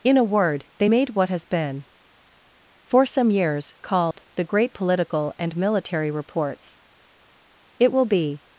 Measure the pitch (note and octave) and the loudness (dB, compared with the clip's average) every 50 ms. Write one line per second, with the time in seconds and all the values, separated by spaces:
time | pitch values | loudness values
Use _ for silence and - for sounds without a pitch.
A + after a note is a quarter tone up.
0 | - B3 C4+ C4 A#3+ G3+ G#3 G#3+ F#3 E3 D3 C#3+ - _ _ _ G#3 G#3 A3 B3 | 4 4 4 4 4 2 2 2 2 2 0 -4 -8 _ _ _ 2 2 4 2
1 | C#4 C4 G#3 G3+ F#3 F#3 F#3+ E3+ - _ F3+ E3+ D#3 C#3+ C3+ C#3 C#3+ _ _ _ | 2 0 0 -2 0 0 -2 -6 -4 _ -4 -4 -2 -4 -6 -8 -12 _ _ _
2 | _ _ _ _ _ _ _ _ _ _ _ _ _ _ _ _ _ _ - B3+ | _ _ _ _ _ _ _ _ _ _ _ _ _ _ _ _ _ _ 2 2
3 | C4+ C4 - C4+ B3 A3+ G3+ G3 F3+ D#3 D3 D3 D3 - - _ - - F#3 F3+ | 2 4 0 2 2 2 2 2 2 0 0 -2 -6 -8 -14 _ -6 -2 0 0
4 | E3+ E3 - - - _ _ - F3 - G3+ G#3 A#3 B3 _ - G3 F3+ F3+ F3+ | 0 0 -4 -6 -16 _ _ -6 -4 -2 0 0 0 0 _ -4 0 0 0 0
5 | E3+ - - D3+ D3+ D3 - - E3+ E3+ D#3+ E3+ F#3 G3+ A3 G3 - - F3 D#3 | 0 -2 -2 -4 -4 -4 -6 -6 -6 -6 -4 -2 -2 0 0 -2 -4 -4 -4 -2
6 | D#3 D3+ D3+ D3+ C#3+ - - E3+ D3+ C#3+ C3 - - - - _ _ _ _ _ | -2 -2 -4 -6 -8 -6 -4 -4 -4 -4 -6 -10 -16 -18 -18 _ _ _ _ _
7 | _ _ _ _ _ _ _ _ _ _ _ _ _ _ _ _ B3 B3 B3 C4 | _ _ _ _ _ _ _ _ _ _ _ _ _ _ _ _ 2 2 4 0
8 | B3+ G#3+ G#3+ F3+ D#3+ D3 C#3+ D3 _ _ _ | 0 2 0 0 0 -2 -6 -8 _ _ _